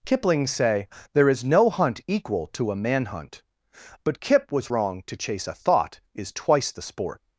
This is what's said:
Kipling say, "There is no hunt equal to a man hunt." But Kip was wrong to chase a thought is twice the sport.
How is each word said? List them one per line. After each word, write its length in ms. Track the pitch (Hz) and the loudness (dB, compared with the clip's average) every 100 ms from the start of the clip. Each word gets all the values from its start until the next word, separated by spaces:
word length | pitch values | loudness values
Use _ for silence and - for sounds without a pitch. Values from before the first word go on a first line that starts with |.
Kipling 440 | - 262 196 156 135 | -2 0 2 0 0
say, 400 | - 120 104 98 - - | 0 0 0 -4 -18 -2
"There 160 | 147 139 | 4 4
is 140 | 131 | 2
no 260 | 123 165 226 | 2 4 4
hunt 320 | - 156 110 - | 2 0 -2 -4
equal 380 | 208 - 98 78 | -6 -2 -4 -4
to 180 | - 113 | -4 -4
a 40 | 98 | -2
man 300 | 110 131 110 | -2 -2 -4
hunt." 360 | 90 73 - _ _ _ - - - | -10 -12 -20 _ _ _ -20 -20 -6
But 160 | - - | -4 -4
Kip 320 | - 277 - | 2 2 2
was 180 | 143 - | -6 -2
wrong 360 | 120 101 92 - | -2 -2 -6 -12
to 80 | |
chase 320 | - - 101 - | -10 -8 -8 -8
a 60 | |
thought 480 | - - 151 82 - _ | -4 2 2 0 -10 _
is 180 | - 98 | -12 -10
twice 380 | - - 147 - | -6 0 2 0
the 100 | - | -10
sport. 400 | - - 90 - _ | -14 -8 -8 -8 _